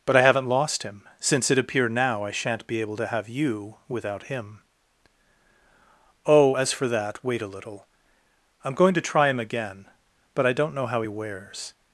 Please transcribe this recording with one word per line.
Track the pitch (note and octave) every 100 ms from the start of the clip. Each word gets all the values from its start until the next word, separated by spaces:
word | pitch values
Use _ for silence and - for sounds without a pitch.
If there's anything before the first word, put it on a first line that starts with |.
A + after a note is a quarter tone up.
"But | -
I | C3
haven't | C3 C3 B2+
lost | B2+ D3+ -
him, | G#2 G#2 - _
since | - C#3 -
it | C3
appear | B2 C#3 A#2+
now | A#2 C3 G#2+
I | G2+
shan't | - B2+ A2
be | - A2+
able | G#2+ G#2+
to | G#2+
have | A#2 G#2+
you | B2 D3+ G#2+ G#2 - _
without | A#2+ G#2 G2
him." | - C3+ G#2 G#2+ _ _ _ _ _ _ _ _ _ _ _ _ _ _ _ _
"Oh, | - D3+ C#3
as | C3 C3
for | - C3
that, | A#2 G#2 -
wait | B2+ A#2+
a | G#2+
little. | F#2+ A2+ G2+ _ _ _ _ _ _ _ _
I'm | C#3
going | C3+ F3+
to | F3
try | - D#3 C#3+
him | B2+
again, | A2 A#2+ G#2+ F#2+ G2 _ _ _ _
but | -
I | B2+
don't | B2+ D#3
know | C#3 A#2+
how | A#2+
he | A2
wears. | G#2 A2 F#2+ G2+ - - _ _